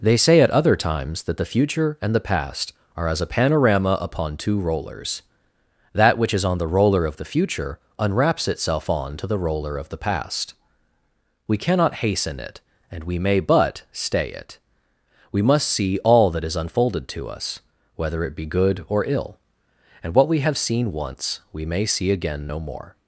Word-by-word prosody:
They 110 +3 +5
say 165 +9 +8
at - - +7
other - - +5
times 80 0 -4
that - - -4
the - - -2
future 150 +4 0
and 105 +2 -1
the - - +5
past 90 -8 -3 0.2
are 85 0 -2
as 80 +2 -1
a 85 - -2
panorama 110 - +3
upon 80 -4 -5
two 105 +6 -2
rollers; 80 -4 -4 0.7
that - - +6
which 115 -1 0
is 100 - +1
on 90 -2 0
the 85 -2 -3
roller 95 0 +4
of 75 - -5
the - - -11
future - - -2 0.2
unwraps 125 +10 +1
itself - - -2
on 70 +2 -2
to - - -7
the 105 - -1
roller 75 -5 -4
of 70 +3 -9
the - - -10
past; - - -3 0.9
we 110 - +2
cannot 170 - +1
hasten 100 - -1
it, - - -12 0.3
and 80 - -11
we 90 +1 -4
may 100 +2 +2
but 80 - +2
stay - - -2
it; - - -14 0.7
we 100 - 0
must 140 +5 +4
see 100 -1 +1
all 115 -4 +6
that 80 0 -4
is 80 +3 -3
unfolded 85 - -1
to - - -7
us - - -6 0.4
whether 80 +1 -3
it 75 -3 -6
be 80 -1 -8
good 95 +3 +1
or 105 0 +1
ill; - - -3 0.6
and 85 +1 -7
what 135 - +7
we 160 -1 +2
have 145 0 0
seen 115 -2 0
once 75 -4 -5
we 80 - -8
may 85 +6 -2
see 100 -3 +1
again 75 -7 -2
no 75 +1 -7
more. 80 -3 -11
95 Hz, 190 wpm, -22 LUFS, 80-110 Hz, 0.9 s, say